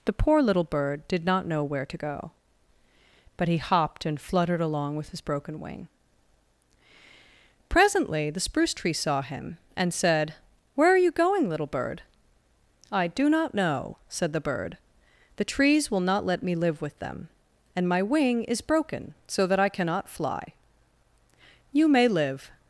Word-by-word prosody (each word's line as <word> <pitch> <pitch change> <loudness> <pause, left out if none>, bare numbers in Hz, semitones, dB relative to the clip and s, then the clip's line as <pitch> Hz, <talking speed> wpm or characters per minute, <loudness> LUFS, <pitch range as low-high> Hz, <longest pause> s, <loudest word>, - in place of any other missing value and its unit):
The 220 - 0
poor 305 +7 +4
little 200 -9 +3
bird 145 -2 -3
did 180 -3 -2
not 185 -1 +1
know 155 -3 -1
where 140 -2 -4
to 170 - -11
go; 150 -3 -8 1.1
but 175 - -1
he 170 - +2
hopped 165 -1 0
and 155 -2 -2
fluttered 175 +2 0
along 150 -2 -2
with 150 -1 -7
his 175 - -10
broken 150 0 -6
wing. - - -13 1.8
Presently 335 - +4
the 190 +5 -6
spruce 325 - +1
tree 175 - -2
saw 145 -2 -1
him, 135 +5 -11 0.2
and 180 -2 -1
said, 155 -4 +2 0.4
"Where 315 +7 +6
are 375 - +7
you 355 -2 +5
going, 340 -1 +2
little 155 -2 -4
bird?" - - -5 0.9
"I 180 -3 +1
do 275 - +1
not 320 -4 +2
know," 175 -9 -1
said 170 -3 -3
the 160 - -2
bird; - - -5 0.6
"the - - -1
trees 290 +1 +3
will 195 -4 0
not 190 +3 +1
let 180 -1 -1
me 175 -1 -1
live 165 -2 -1
with 150 -1 -8
them, 170 -3 -10 0.4
and 180 0 -1
my 180 +1 +2
wing 245 0 +2
is 235 -1 -2
broken 310 0 -2
so 195 - +1
that 195 +1 +2
I 200 +1 +4
cannot 185 0 -3
fly." - - -6 1.2
"You 310 +2 +5
may 245 -4 +6
live 145 -8 -2
180 Hz, 165 wpm, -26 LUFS, 155-245 Hz, 1.8 s, are